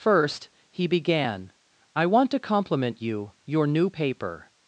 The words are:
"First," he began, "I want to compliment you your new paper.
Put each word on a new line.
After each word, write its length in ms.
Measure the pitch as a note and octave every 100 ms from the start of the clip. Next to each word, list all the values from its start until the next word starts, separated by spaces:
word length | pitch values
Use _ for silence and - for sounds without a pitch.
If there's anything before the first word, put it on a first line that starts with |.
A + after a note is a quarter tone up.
"First," 480 | A3 F#3+ D3 - - _ _
he 160 | - F3
began, 640 | F3 D3+ D#3+ B2+ G2 F#2+ _ _ _ _
"I 120 | D3+ F3
want 240 | A3 C4+
to 80 | C#4
compliment 640 | - G#3 G3 D3 B2 A2+
you 300 | A2+ G#2+ G#2 _
your 220 | - D#3 D3
new 240 | D3+ F#3+
paper. 600 | - C#3+ B2 G2 E2 - _